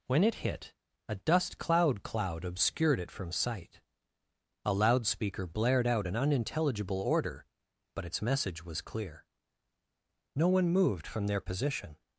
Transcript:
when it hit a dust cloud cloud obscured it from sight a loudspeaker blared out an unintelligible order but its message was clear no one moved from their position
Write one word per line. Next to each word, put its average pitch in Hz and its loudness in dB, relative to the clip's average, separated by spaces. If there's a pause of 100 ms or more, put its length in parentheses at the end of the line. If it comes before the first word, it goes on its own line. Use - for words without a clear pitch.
when 143 4
it 220 2
hit - -6 (340)
a 110 -2
dust 170 2
cloud 165 2
cloud 87 -4
obscured 101 0
it 92 -6
from 87 -6
sight 104 -6 (840)
a 104 2
loudspeaker 107 0
blared 117 2
out 110 0
an 92 -2
unintelligible 120 0
order 117 0 (500)
but 90 -4
its - -6
message 101 -2
was 82 -8
clear 95 -8 (1080)
no 160 2
one 185 4
moved 160 2
from 101 -2
their 101 0
position 92 -4 (220)